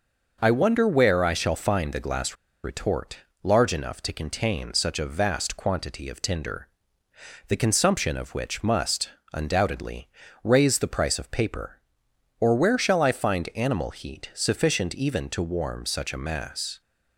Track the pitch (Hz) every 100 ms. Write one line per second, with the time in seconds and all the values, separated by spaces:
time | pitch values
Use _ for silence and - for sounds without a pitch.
0 | _ _ _ _ 110 120 202 233 226 139
1 | 117 90 85 85 - 82 - 101 76 71
2 | - 65 - - _ _ - - 110 78
3 | - - _ _ 92 107 123 80 65 -
4 | - - 78 - 113 85 - - 85 80
5 | 73 76 101 78 - - 101 92 73 -
6 | 67 - - 85 62 50 - _ _ _
7 | _ _ - - - 98 113 - 190 202
8 | - 65 65 69 60 - 104 110 - -
9 | - - _ 78 76 90 101 65 58 60
10 | - _ - - 107 127 143 - - -
11 | 73 - - - 110 - - - _ _
12 | _ _ _ _ 117 120 185 247 - 180
13 | 139 - 110 92 82 - 127 104 58 -
14 | 69 67 - - - 107 160 - 90 -
15 | 139 110 69 - 85 87 71 60 58 -
16 | 69 67 73 76 57 - - - _ _
17 | _